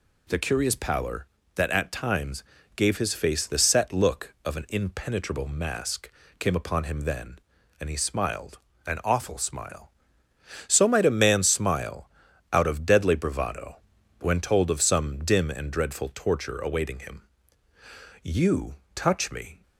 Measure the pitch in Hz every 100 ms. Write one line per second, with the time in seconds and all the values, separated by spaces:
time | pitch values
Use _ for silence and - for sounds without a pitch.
0 | _ _ _ 87 - 135 135 - - 71
1 | 62 57 - _ _ - 87 95 - -
2 | 127 92 71 67 - - _ - 104 -
3 | 107 - 80 76 - 71 - - - 92
4 | 95 69 - _ 80 78 - 104 98 -
5 | - 110 - 71 69 73 82 60 62 -
6 | - _ - _ - 90 - 85 76 76
7 | 73 64 58 64 _ _ _ _ 76 73
8 | - 110 87 50 - - _ _ - 82
9 | 107 120 - - - - 57 - - _
10 | _ _ _ _ - - - - 208 240
11 | 165 110 107 104 92 - 101 76 57 -
12 | - _ _ _ _ 85 82 76 80 101
13 | 98 78 78 69 62 - - - _ _
14 | _ _ 85 87 - 104 87 78 - 85
15 | 76 69 80 101 78 65 73 78 78 -
16 | 67 - - 82 - - 76 80 78 65
17 | - 73 _ _ _ _ _ _ - -
18 | - - - 85 185 160 60 67 _ -
19 | 160 185 - 62 - - _